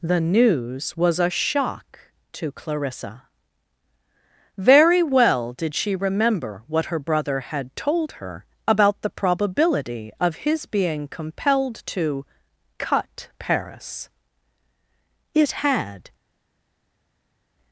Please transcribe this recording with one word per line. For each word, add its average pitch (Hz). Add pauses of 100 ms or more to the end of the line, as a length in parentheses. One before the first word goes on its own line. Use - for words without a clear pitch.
The 170
news 160
was 170
a 180
shock - (340)
to 151
Clarissa. 131 (1300)
Very 302
well 185
did 156
she 202
remember 190
what 156
her 170
brother 147
had 131
told 320
her 90 (220)
about 208
the 202
probability 180
of 175
his 311
being 160
compelled 262
to 147 (540)
"cut -
Paris." - (1300)
It 302
had 196 (1600)